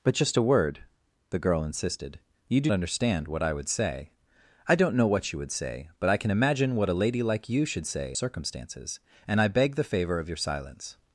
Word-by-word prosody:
"But 130 - +3
just 150 -4 +2
a - - +7
word," 80 - +3 0.5
the - - -2
girl 85 -4 +1
insisted. 75 0 -5 0.3
"You 125 - +4
do 150 - +2
understand 90 - 0
what 80 +1 -3
I 80 - +1
would 70 -2 -7
say" - - -2 0.6
"I 170 - +7
don't 180 -7 +3
know 120 -3 +5
what 100 -2 +1
you - - -7
would 70 -1 -8
say, 70 +6 -5
but 90 - 0
I 100 - +6
can 105 -1 -1
imagine 135 +3 +3
what 100 -2 +1
a 90 - +1
lady 115 +7 +1
like 110 -1 -2
you 140 +6 +2
should 90 - -4
say 70 -2 -5
circumstances, 60 0 -6 0.3
and 105 0 +3
I 110 - +5
beg 130 +6 +3
the 150 0 0
favor 90 -6 -1
of 85 - -6
your 85 -2 -7
silence. 70 -5 -6
100 Hz, 220 wpm, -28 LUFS, 80-125 Hz, 0.6 s, a